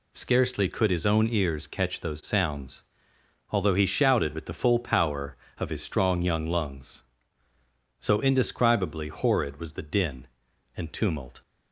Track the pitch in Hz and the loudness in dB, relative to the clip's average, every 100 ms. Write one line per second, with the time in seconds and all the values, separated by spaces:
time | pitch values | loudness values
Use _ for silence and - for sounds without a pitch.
0 | _ - - 127 123 - 95 - 107 87 | _ -12 2 2 4 2 -2 2 2 2
1 | 104 107 110 113 90 78 - - 92 - | 4 4 4 2 0 -2 -6 -2 -2 -2
2 | 82 76 - 104 82 73 67 - _ _ | -6 -6 -2 0 0 -2 -8 -12 _ _
3 | _ _ _ _ _ 104 98 92 95 - | _ _ _ _ _ 0 2 4 2 2
4 | 139 123 78 76 - 95 127 120 - 107 | 2 4 0 -4 -8 -2 2 2 2 0
5 | 80 71 71 - - - 85 78 - 110 | 2 -2 -6 -10 -20 -8 -4 -4 -2 0
6 | 95 87 87 80 80 87 73 67 - - | 2 2 0 0 0 -2 -2 -8 -16 -20
7 | _ _ _ _ _ _ _ _ _ _ | _ _ _ _ _ _ _ _ _ _
8 | - 107 135 131 120 - 117 117 87 78 | 0 2 4 2 0 2 2 2 0 -4
9 | 78 - 123 98 71 69 82 - 76 101 | -8 -2 0 2 0 -4 -8 -8 -2 0
10 | 82 69 65 _ _ _ _ - 82 - | 0 -4 -16 _ _ _ _ -8 -8 -2
11 | 104 76 65 - _ _ _ | -2 -2 -8 -16 _ _ _